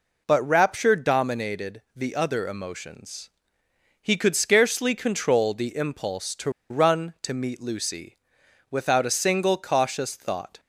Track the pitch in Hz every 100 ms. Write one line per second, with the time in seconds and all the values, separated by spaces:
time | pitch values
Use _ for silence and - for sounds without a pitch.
0 | _ _ - 147 135 160 190 - 226 208
1 | 139 131 127 120 107 101 98 107 _ 127
2 | 127 143 160 127 98 101 92 90 - 82
3 | - - - _ _ _ _ _ _ _
4 | - 202 202 160 - 208 233 - 247 240
5 | 240 202 - 123 107 104 120 - 143 -
6 | 107 95 - - 143 - _ 123 160 165
7 | 165 _ - 131 127 120 120 110 - 85
8 | - _ _ _ _ _ _ 135 139 127
9 | 123 - 190 185 190 185 - 135 131 -
10 | 131 - - 90 - -